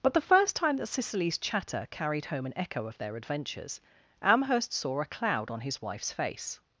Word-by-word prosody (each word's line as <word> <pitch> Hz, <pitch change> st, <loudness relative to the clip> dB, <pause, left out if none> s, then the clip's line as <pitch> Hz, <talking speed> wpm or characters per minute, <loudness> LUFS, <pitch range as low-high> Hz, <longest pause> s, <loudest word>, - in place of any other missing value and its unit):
But 265 Hz, +3 st, +4 dB
the 330 Hz, -, +6 dB
first 380 Hz, +4 st, +7 dB
time 305 Hz, -5 st, +3 dB
that -, -, -4 dB
Cicely's 185 Hz, -9 st, -1 dB
chatter 205 Hz, -3 st, -2 dB
carried 150 Hz, -2 st, -2 dB
home 135 Hz, -3 st, -4 dB
an 130 Hz, -, -9 dB
echo 180 Hz, -11 st, -4 dB
of 110 Hz, 0 st, -11 dB
their 105 Hz, +1 st, -6 dB
adventures, 145 Hz, +6 st, -6 dB, 0.4 s
Amherst 245 Hz, -1 st, +5 dB
saw 135 Hz, +1 st, 0 dB
a -, -, -2 dB
cloud 110 Hz, -6 st, -1 dB
on 115 Hz, 0 st, -6 dB
his 135 Hz, +1 st, -4 dB
wife's -, -, -4 dB
face. -, -, -4 dB
155 Hz, 195 wpm, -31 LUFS, -, 0.4 s, first